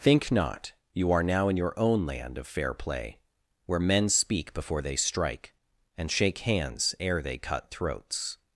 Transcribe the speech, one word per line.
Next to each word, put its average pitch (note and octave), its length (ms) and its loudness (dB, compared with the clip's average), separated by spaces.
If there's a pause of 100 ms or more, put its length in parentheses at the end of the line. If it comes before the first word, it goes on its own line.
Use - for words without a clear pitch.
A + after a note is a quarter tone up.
Think C#3+ 300 4
not F#2 420 0 (200)
you F2+ 180 2
are F2 100 4
now F#2 260 2
in F#2+ 100 2
your F2 200 -2
own A2+ 300 2
land B1+ 320 -8
of C2 80 -12
fair C2+ 260 -2
play, A#1 460 -8 (480)
where F2 120 0
men G2 300 4
speak - 420 0
before D#2 300 -4
they C#2 140 -4
strike, - 580 -2 (420)
and E2 140 -4
shake G2 300 0
hands E2 600 -2
ere F2+ 220 0
they C2 160 -6
cut - 320 -6
throats. - 720 -6 (160)